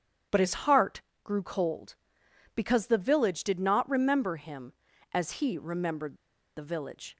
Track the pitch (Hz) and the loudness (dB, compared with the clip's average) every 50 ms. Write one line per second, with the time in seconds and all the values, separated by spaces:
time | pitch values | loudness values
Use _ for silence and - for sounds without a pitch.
0 | _ _ _ _ _ _ - 190 190 185 - - - 294 285 262 190 - - - | _ _ _ _ _ _ 2 2 2 2 0 -4 4 6 6 6 6 4 -2 -14
1 | _ _ _ _ _ - 202 202 180 - - 202 180 165 156 - - - - _ | _ _ _ _ _ -4 -4 -4 -4 -2 -2 0 0 0 0 -4 -10 -18 -20 _
2 | _ _ _ _ _ _ _ _ _ _ _ - 202 - 247 226 196 - 226 208 | _ _ _ _ _ _ _ _ _ _ _ -6 0 2 0 0 2 2 0 0
3 | 180 254 294 311 247 196 175 - - 202 190 175 190 196 202 233 - - 277 254 | 4 2 4 4 4 2 0 -2 -2 -2 -2 0 2 2 2 2 2 0 0 2
4 | 262 269 277 277 233 190 165 151 - 165 147 135 123 127 _ _ _ _ _ _ | 2 2 2 2 0 -2 -4 -6 -8 -12 -12 -12 -12 -14 _ _ _ _ _ _
5 | - _ - 180 170 - - - 302 262 185 147 - 160 175 175 175 170 160 151 | -16 _ -2 -2 -2 -2 -4 -2 -2 -2 -2 -4 -6 -6 -4 -2 -2 -2 -2 -4
6 | 151 147 135 _ _ _ _ _ _ _ _ 156 147 147 170 160 143 131 - - | -6 -8 -10 _ _ _ _ _ _ _ _ -14 -8 -6 -6 -6 -4 -8 -10 -12
7 | - - - | -16 -16 -16